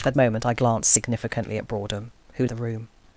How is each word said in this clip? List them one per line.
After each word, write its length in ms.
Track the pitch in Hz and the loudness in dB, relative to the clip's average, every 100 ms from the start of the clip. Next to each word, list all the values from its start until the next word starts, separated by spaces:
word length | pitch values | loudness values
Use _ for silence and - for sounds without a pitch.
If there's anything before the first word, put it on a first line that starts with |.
At 100 | 139 | 2
moment 300 | 139 123 110 | 4 4 4
I 80 | 123 | 0
glanced 400 | 117 123 113 - | 2 2 2 4
significantly 640 | 110 113 117 113 - 101 104 | 2 2 -2 -2 -4 -4 -6
at 100 | 101 | -4
Broadhem, 440 | 107 101 104 117 - - - | -6 -4 -8 -8 -18 -14 -2
who 80 | 123 | -2
the 80 | |
room. 320 | 117 120 110 113 _ - | -2 -6 -6 -10 _ -20